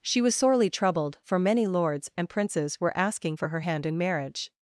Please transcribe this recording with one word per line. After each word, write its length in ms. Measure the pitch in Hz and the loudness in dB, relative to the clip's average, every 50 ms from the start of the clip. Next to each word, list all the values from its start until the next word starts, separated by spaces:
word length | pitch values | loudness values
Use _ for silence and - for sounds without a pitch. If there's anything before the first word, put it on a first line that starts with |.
She 200 | _ - - 247 | _ 0 0 2
was 140 | 240 247 226 | 2 2 2
sorely 340 | - 269 262 262 247 226 185 | 4 4 4 4 4 4 2
troubled, 500 | - - 202 185 170 165 151 147 143 _ | 2 0 0 0 2 0 -2 -2 -6 _
for 180 | _ - 190 180 | _ -2 0 2
many 280 | 180 196 226 240 226 | 4 4 4 4 2
lords 420 | 196 180 180 170 156 147 143 - - _ | 2 2 2 0 0 -2 -4 -8 -8 _
and 120 | - 175 - | -6 -6 -4
princes 500 | - 208 208 202 - 165 147 151 - - | -2 -2 -2 0 0 -2 -2 -2 -4 -2
were 180 | 175 170 - | -2 -2 0
asking 400 | 180 185 208 - - - 165 156 | 0 -2 -2 -2 -4 -6 -6 -4
for 140 | - - 160 | -4 -4 -4
her 120 | 160 165 | -4 -4
hand 260 | 151 175 160 151 147 | -2 -2 -2 -2 -2
in 120 | 156 160 | -2 -2
marriage. 540 | 165 175 185 180 151 139 135 - - - - _ _ _ _ | 0 0 0 -2 -2 -4 -6 -8 -10 -10 -10 _ _ _ _